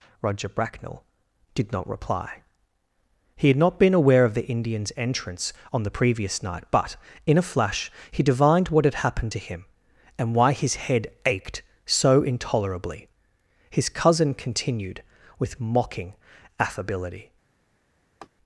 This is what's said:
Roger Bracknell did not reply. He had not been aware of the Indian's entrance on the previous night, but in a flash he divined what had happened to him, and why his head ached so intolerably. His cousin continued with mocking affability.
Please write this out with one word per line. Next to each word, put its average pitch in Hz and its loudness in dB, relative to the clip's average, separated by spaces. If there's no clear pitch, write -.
Roger 101 -4
Bracknell - -8
did 104 -2
not 92 -6
reply. - -6
He - 2
had 131 6
not 175 2
been 185 6
aware 135 6
of 113 2
the 117 -6
Indian's 113 -4
entrance 117 -6
on 117 -2
the 107 -4
previous 113 0
night, 87 -8
but - 0
in 156 6
a 175 4
flash - -2
he - -2
divined 147 4
what 156 2
had 143 2
happened 120 -4
to 110 -8
him, 87 -12
and 117 -2
why 123 6
his 131 -2
head - -2
ached - -4
so 139 4
intolerably. 95 -4
His - -2
cousin 160 2
continued 110 -6
with - -6
mocking 110 -2
affability. 92 -4